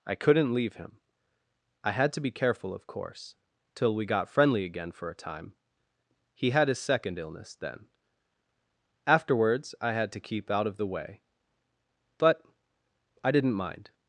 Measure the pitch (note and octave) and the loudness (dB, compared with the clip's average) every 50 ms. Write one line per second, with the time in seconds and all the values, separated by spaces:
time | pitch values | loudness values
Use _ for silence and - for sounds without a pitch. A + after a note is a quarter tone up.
0 | _ - G2 - - D3+ D3 D#3 D#3 B2 A#2+ B2 A#2+ G#2 - - E2+ - - _ | _ -6 -6 2 4 4 6 6 4 2 0 -2 -2 -4 -6 -10 -16 -16 -16 _
1 | _ _ _ _ _ _ _ _ _ _ _ _ _ _ _ _ - G#2+ G2+ A#2 | _ _ _ _ _ _ _ _ _ _ _ _ _ _ _ _ -4 -2 0 2
2 | C#3 D3 - D#3+ C#3+ C3 - - C3 B2 A#2 - - F#2+ F#2 G2 _ - - G2+ | 0 0 0 -4 -6 -6 -4 0 0 0 0 -2 -6 -10 -10 -10 _ -12 -10 -10
3 | F#2+ - - - - - - _ _ _ _ _ _ _ _ - B2+ A2+ G#2+ A2 | -10 -10 -12 -16 -20 -20 -20 _ _ _ _ _ _ _ _ 0 0 0 0 0
4 | A2 G2+ A2 G2 F2+ - - - C#3+ C#3+ B2 G#2 F#2+ F2+ E2+ F2+ E2+ F2 - - | -2 0 0 -2 -2 0 4 4 4 6 4 2 -2 -4 -6 -8 -10 -10 -10 -10
5 | F2 E2+ D#2+ - - - D#2 D2+ E2+ G#2 - _ _ _ _ _ _ _ _ _ | -10 -10 -10 -10 -12 -12 -12 -12 -14 -16 -18 _ _ _ _ _ _ _ _ _
6 | _ _ _ _ _ _ _ _ C#3 B2 B2 D#3 D3+ C#3 B2+ - - - C3+ A2+ | _ _ _ _ _ _ _ _ -2 2 4 4 2 2 0 -2 0 -2 -2 0
7 | - G2+ F2+ F2 D#2+ D#2 D#2+ - G#2 - - _ E2 C#2+ A#1 - G2+ _ _ _ | 0 -6 -6 -6 -8 -10 -10 -14 -16 -18 -14 _ -10 -10 -10 -12 -20 _ _ _
8 | _ _ _ _ _ _ _ _ _ _ _ _ _ _ _ _ _ _ _ _ | _ _ _ _ _ _ _ _ _ _ _ _ _ _ _ _ _ _ _ _
9 | _ C#3+ D3+ D#3+ - - C#3 A2+ A2 A2 A#2 C3+ - - - _ - A#2 A2 A2+ | _ 4 4 4 6 2 4 4 4 4 2 0 -2 -10 -12 _ -4 -2 0 0
10 | A2 G#2+ - G#2 - - A2+ G#2+ G2+ - G#2 G2+ G#2+ G#2+ F#2+ G2 G#2+ G2 F#2 E2 | -2 -2 -4 -12 -10 -6 -8 -8 -4 -2 0 0 0 -2 -2 -4 -4 -4 -4 -6
11 | D2+ - G#2 _ _ _ _ _ _ _ _ _ _ _ _ _ _ _ _ _ | -8 -10 -16 _ _ _ _ _ _ _ _ _ _ _ _ _ _ _ _ _
12 | _ _ _ _ D#3 D#3+ D#3+ - _ _ _ _ _ _ _ _ _ _ _ _ | _ _ _ _ 4 4 4 4 _ _ _ _ _ _ _ _ _ _ _ _
13 | _ _ _ _ - C3 C#3 D3 C3 C3 A2+ G2 F#2 E2 - - G2+ - _ _ | _ _ _ _ 0 2 2 4 2 2 0 0 -4 -6 -8 -12 -18 -20 _ _
14 | _ | _